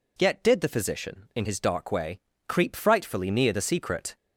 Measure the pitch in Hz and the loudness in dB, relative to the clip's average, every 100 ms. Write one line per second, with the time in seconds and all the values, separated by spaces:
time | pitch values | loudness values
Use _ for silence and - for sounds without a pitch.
0 | _ - 190 - 220 240 151 120 95 76 | _ 0 0 2 4 4 2 -2 -2 -4
1 | - - - - 104 101 107 90 - 95 | -8 -12 -8 -6 -4 -2 0 -2 -2 -4
2 | 80 90 _ _ - - 175 - 208 220 | -4 -10 _ _ -4 0 0 0 2 2
3 | - 101 92 107 131 98 - 175 - 90 | 0 -4 -2 2 2 0 -2 -4 -2 -6
4 | - - _ | -8 -16 _